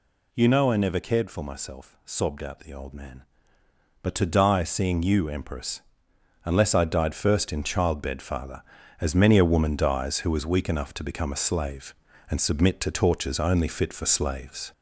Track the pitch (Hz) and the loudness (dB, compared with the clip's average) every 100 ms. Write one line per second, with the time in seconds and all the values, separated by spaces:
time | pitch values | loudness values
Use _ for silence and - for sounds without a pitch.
0 | _ _ _ - 117 135 135 107 98 87 | _ _ _ 2 4 6 4 2 2 0
1 | - 117 104 - 71 69 - 67 - _ | 0 -2 -2 -8 -10 -10 -12 -14 -20 _
2 | - - 82 73 71 69 80 69 67 71 | -12 -4 -4 -4 -10 -12 -14 -14 -12 -14
3 | 69 65 _ _ _ _ _ _ _ _ | -14 -18 _ _ _ _ _ _ _ _
4 | 92 - 90 98 98 98 82 - 92 87 | -6 -2 2 4 4 4 0 -2 0 0
5 | 90 101 78 73 69 65 - - _ _ | 2 2 0 -6 -10 -12 -10 -12 _ _
6 | _ _ _ _ - 90 107 92 82 82 | _ _ _ _ -2 2 4 2 2 2
7 | 78 - 101 104 - 78 - - 87 76 | 0 0 0 2 0 -6 -4 0 0 -2
8 | 69 65 - 67 67 65 _ - - - | -6 -8 -8 -8 -8 -16 _ -20 -20 -6
9 | 85 90 104 107 87 82 76 73 76 67 | 0 4 6 8 6 4 2 0 0 0
10 | 67 - 87 78 78 92 87 78 69 - | -4 -4 -2 -2 0 -2 0 -4 -4 -8
11 | 80 - 76 69 - 87 73 69 - - | -10 -6 -6 -4 -4 -2 -4 -8 -16 -20
12 | _ - - 80 - 73 92 - 92 - | _ -20 -6 -4 -2 2 2 2 -6 2
13 | 92 82 69 71 80 90 76 - 85 - | 2 2 -4 -2 2 2 0 -2 -4 -2
14 | - - 71 65 65 - - _ | -2 0 -2 -4 -10 -14 -16 _